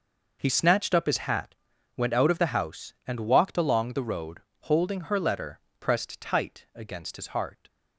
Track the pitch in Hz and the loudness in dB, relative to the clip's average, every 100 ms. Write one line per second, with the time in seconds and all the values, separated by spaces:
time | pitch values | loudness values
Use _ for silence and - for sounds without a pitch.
0 | _ _ _ _ 135 - 165 196 - 175 | _ _ _ _ -2 2 4 4 4 2
1 | 156 - - 110 85 _ _ _ _ - | 2 -2 -2 -4 -4 _ _ _ _ -2
2 | 120 117 151 170 160 113 80 - - _ | 0 4 4 2 0 0 -2 -8 -16 _
3 | - 123 110 135 185 - 160 113 120 131 | -8 -4 4 4 4 0 2 2 0 -4
4 | 120 90 80 - _ _ - 156 180 190 | -4 -4 -6 -10 _ _ 0 2 2 -6
5 | 151 202 156 101 78 90 _ _ - 120 | -4 -2 0 -2 -6 -12 _ _ -2 -2
6 | - - - 170 104 - _ 113 110 90 | -2 -14 -2 -2 -2 -12 _ -14 -12 -10
7 | 90 - 98 120 87 - _ _ _ | -10 -12 -6 -4 -4 -10 _ _ _